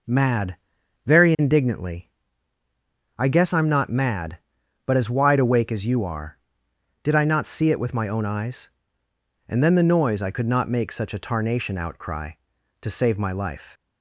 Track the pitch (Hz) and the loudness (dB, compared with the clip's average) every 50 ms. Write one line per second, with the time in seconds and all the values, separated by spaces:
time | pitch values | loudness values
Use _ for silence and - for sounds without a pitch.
0 | _ - 120 135 139 131 123 107 101 90 90 _ _ _ _ _ _ _ _ _ | _ 0 0 2 2 2 0 0 -2 -4 -6 _ _ _ _ _ _ _ _ _
1 | _ 110 151 170 175 170 160 156 151 131 147 151 131 123 107 - 85 90 85 87 | _ 4 6 6 8 6 4 4 2 4 4 2 2 0 -4 -4 -6 -8 -8 -10
2 | - _ _ _ _ _ _ _ _ _ _ _ _ _ _ _ _ _ _ _ | -12 _ _ _ _ _ _ _ _ _ _ _ _ _ _ _ _ _ _ _
3 | _ _ _ - 127 135 131 170 180 - 180 165 156 156 151 143 - - 113 127 | _ _ _ -2 -2 2 4 2 2 4 2 0 2 2 2 0 0 0 -2 -2
4 | 135 127 107 90 82 82 82 - _ _ _ _ _ _ _ _ _ - 127 131 | 0 0 -2 -4 -6 -8 -10 -14 _ _ _ _ _ _ _ _ _ 0 0 0
5 | 120 107 123 135 139 143 143 139 131 117 127 120 113 - 113 104 95 117 127 120 | 2 0 0 2 4 4 4 4 4 4 2 2 2 0 -4 -4 -2 0 0 0
6 | 101 87 80 76 76 80 - _ _ _ _ _ _ _ _ _ _ _ _ _ | -2 -2 -6 -8 -8 -12 -14 _ _ _ _ _ _ _ _ _ _ _ _ _
7 | _ 151 147 151 147 151 156 151 - - - - 156 156 147 - 113 123 127 117 | _ 0 0 2 2 2 0 0 -2 -4 -2 0 2 2 2 0 -2 -4 -4 -4
8 | 110 98 107 113 107 101 104 104 107 120 127 - - _ _ _ _ _ _ _ | -4 -2 -2 -2 -2 -2 -4 -4 -4 -6 -8 -10 -14 _ _ _ _ _ _ _
9 | _ _ _ _ _ _ _ _ _ - - 120 143 165 180 180 170 165 175 170 | _ _ _ _ _ _ _ _ _ -4 0 2 2 4 4 4 4 4 4 2
10 | 151 120 107 98 101 95 98 - 117 113 127 127 - - 120 120 113 - - - | 2 0 0 -2 -4 -6 -4 -4 -2 0 0 0 0 0 -2 -2 -2 -4 -4 -6
11 | 113 - - 101 - - 120 113 107 113 120 123 - - 98 90 85 82 - _ | -6 -6 -6 -10 -6 -4 -4 -2 0 -2 -2 -2 -4 -4 -4 -4 -6 -6 -8 _
12 | - - 80 78 78 76 76 _ _ _ _ _ _ _ _ _ - 107 - - | -10 -8 -8 -8 -8 -10 -14 _ _ _ _ _ _ _ _ _ -8 -6 -2 0
13 | 127 117 107 98 104 95 92 98 101 87 71 - - - - _ _ _ _ _ | 0 0 0 -2 -4 -4 -4 -4 -6 -6 -8 -10 -16 -20 -20 _ _ _ _ _